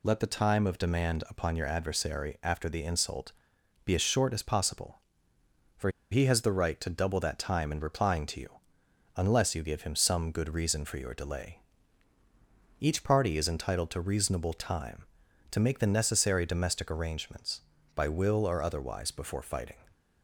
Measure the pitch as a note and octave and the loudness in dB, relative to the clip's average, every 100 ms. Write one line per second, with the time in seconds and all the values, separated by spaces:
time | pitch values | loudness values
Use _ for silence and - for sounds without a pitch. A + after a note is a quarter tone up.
0 | G#2+ G#2+ A2 - G#2+ G#2 G2+ F2+ F2 E2+ | 2 2 0 2 4 4 4 2 0 2
1 | E2+ D#2+ - - E2+ E2 C#2+ E2 D#2+ - | 2 0 -4 -4 -2 0 0 -2 -2 -2
2 | E2 D2 C#2+ - F2 E2+ E2+ E2 D#2+ F2 | -2 -4 -6 -4 -2 -2 -2 -4 -2 -2
3 | - C2+ - - _ _ _ _ - F2 | -2 -4 -10 -18 _ _ _ _ 0 2
4 | - C3 C3 A2+ - G#2+ - - - - | 4 2 2 0 0 0 0 -2 -14 -16
5 | _ _ _ _ _ _ _ _ G2 - | _ _ _ _ _ _ _ _ -2 -2
6 | _ A2+ C3+ A#2 A2+ F#2+ E2+ D2+ - E2+ | _ 2 4 4 4 2 0 0 -6 -2
7 | F#2+ F#2+ E2 - - F2+ D2 D2+ D#2 - | 0 2 -2 -4 -2 0 0 -4 -6 0
8 | G2+ E2+ D2+ - B1 - _ _ _ _ | 0 2 -2 -10 -12 -18 _ _ _ _
9 | _ - F#2+ A#2+ G#2 E2 D2+ D2+ D#2 D2 | _ 0 4 4 2 -2 -4 -4 -4 0
10 | - F2+ E2 D#2+ D#2 E2 D#2+ D2+ D2 C#2+ | 2 2 0 -2 -4 -2 -2 -2 -4 -8
11 | B1+ A#1+ C#2+ C2+ - F2 _ _ _ _ | -8 -8 -6 -8 -8 -18 _ _ _ _
12 | _ _ _ _ _ _ _ _ D3+ - | _ _ _ _ _ _ _ _ 0 0
13 | - C3+ A#2 D#2 E2+ E2 - F2+ E2+ F2+ | 4 4 6 2 0 0 0 0 0 -4
14 | E2+ G#2 G2 F#2 E2 E2 - F2 B1+ - | 0 0 2 0 -2 -6 -4 -4 -4 -12
15 | - _ _ _ - - A#2 C3+ G#2 G#2+ | -20 _ _ _ -4 2 2 2 2 4
16 | A2 G#2+ G#2 F#2 E2+ F2 F2+ - - D#2+ | 2 2 2 2 2 0 0 -2 -4 -4
17 | E2 D#2 - - - - _ _ _ - | -4 -6 -10 -12 -10 -10 _ _ _ -2
18 | D2 D#2+ G2 G#2+ G2 F2 E2 D2+ B1+ G1+ | 0 2 2 2 2 0 0 -2 -6 -6
19 | - - C#2+ C2+ - C2+ A#1 - - _ | -6 -8 -8 -8 -6 -8 -8 -16 -20 _
20 | _ _ | _ _